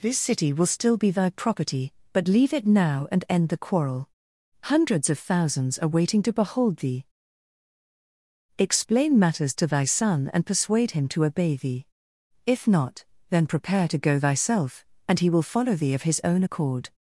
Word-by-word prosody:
This 230 +4 0
city 195 - +1
will 165 +5 +1
still 235 +6 +2
be 205 -1 +2
thy 185 0 +1
property, 155 - -4 0.2
but 190 -2 0
leave 255 +10 +4
it 290 - -3
now 165 -10 +3
and 185 -2 0
end 175 -3 +1
the 170 -1 -5
quarrel. 135 -8 -3 0.5
Hundreds 285 - +2
of 145 - -3
thousands 145 -8 -1
are 160 -1 -2
waiting 175 +5 +2
to 230 - -1
behold 220 -2 0
thee. 130 -2 -5 1.5
Explain 245 +8 +3
matters 160 - +2
to 170 - 0
thy 145 -3 0
son 165 - +1
and 170 -1 0
persuade 215 +4 +1
him 145 -4 -2
to 155 +2 -1
obey 155 0 -1
thee. 130 0 -7 0.6
If 245 -1 0
not, 155 - +1 0.2
then 170 -3 +2
prepare 175 +4 -1
to 160 - -2
go 145 -1 +1
thyself, 145 - 0 0.2
and 185 -3 +2
he 175 0 +3
will 170 -1 +3
follow 235 - -1
thee 145 -6 -1
of 135 - -3
his 160 -1 +1
own 180 +2 +1
accord. 140 -9 -3
170 Hz, 175 wpm, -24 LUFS, 145-205 Hz, 1.5 s, leave